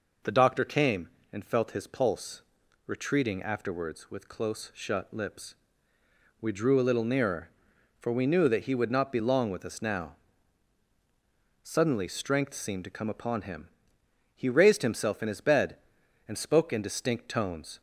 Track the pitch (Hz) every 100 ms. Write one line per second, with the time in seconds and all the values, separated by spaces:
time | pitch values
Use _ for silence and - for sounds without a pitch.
0 | _ _ - 107 127 - 120 147 147 98
1 | 82 _ _ 104 - 120 110 104 - -
2 | 123 87 - - _ _ _ _ - 110
3 | - 143 117 95 104 107 - 87 82 78
4 | - 101 - - 110 110 - - - 101
5 | - 110 98 - - - _ _ _ _
6 | _ _ _ _ 113 98 120 135 127 120
7 | 113 135 110 82 - _ _ _ _ _
8 | 120 120 127 180 151 110 135 131 113 131
9 | 135 120 110 131 113 90 85 - 113 98
10 | 78 78 _ _ _ _ _ _ _ _
11 | _ _ _ _ _ _ - - 165 117
12 | 87 - - 139 135 - - 95 92 -
13 | 110 - 120 117 98 80 76 _ _ _
14 | _ _ _ _ 131 127 202 - 120 104
15 | 110 98 110 101 - 143 90 - _ _
16 | _ _ - 107 - 156 160 113 101 -
17 | 131 117 - 120 98 82 78 -